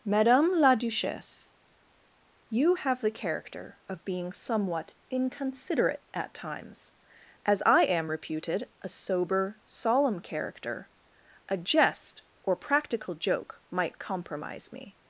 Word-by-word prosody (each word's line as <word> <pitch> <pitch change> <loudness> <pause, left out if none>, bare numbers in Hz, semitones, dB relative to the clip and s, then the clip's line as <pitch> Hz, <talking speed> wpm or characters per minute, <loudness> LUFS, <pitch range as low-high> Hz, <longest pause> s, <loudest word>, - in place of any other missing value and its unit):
"Madame 245 - +5
la 270 -4 +9
duchesse, 230 -2 -2 1.0
you 275 +10 +4
have 265 -8 0
the 215 0 +2
character 225 - -6
of 190 - -9
being 180 -2 -4
somewhat 190 -7 -1 0.2
inconsiderate 260 +1 0
at - - -5
times, - - -9 0.5
as 205 -1 +3
I - - +8
am 165 -3 +1
reputed 160 +7 -4
a 190 - -6
sober, 190 +3 -1
solemn 235 -4 +2
character, - - -6 0.6
a 195 - 0
jest 200 - +3 0.2
or 185 - +3
practical 235 - 0
joke 160 - -2
might 180 -2 -1
compromise 175 -6 -6
me." - - -15
210 Hz, 115 wpm, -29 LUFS, 180-255 Hz, 1.0 s, la